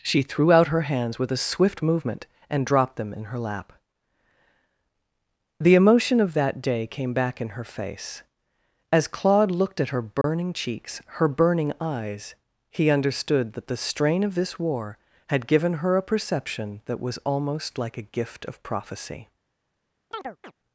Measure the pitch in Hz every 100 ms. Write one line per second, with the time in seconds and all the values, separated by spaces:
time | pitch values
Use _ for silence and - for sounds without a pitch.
0 | - 147 135 - 156 165 165 165 139 127
1 | 117 113 127 127 - - 196 - 160 165
2 | 123 101 - _ _ 143 127 139 127 -
3 | 107 101 104 120 113 101 - _ _ _
4 | _ _ _ _ _ _ _ _ _ _
5 | _ _ _ _ _ _ 160 180 196 240
6 | - 240 196 151 135 131 131 120 110 -
7 | 131 123 127 - 113 104 113 - 95 85
8 | - - _ _ _ _ _ _ _ 165
9 | 151 - 196 202 208 175 190 - 135 127
10 | 113 139 139 160 180 170 - 110 - -
11 | - - 160 135 170 170 151 - 165 131
12 | 107 104 - - _ _ _ - 151 143
13 | 139 131 - 143 113 117 - 123 - -
14 | 147 175 208 180 180 - 165 127 104 -
15 | _ _ - 143 120 151 170 160 180 185
16 | 190 214 - 151 - - 104 101 - 120
17 | 123 120 - 139 143 151 - - 117 -
18 | 107 - 117 - - - - 107 - -
19 | - 78 - _ _ _ _ _ _ _
20 | _ 440 262 185 - _ _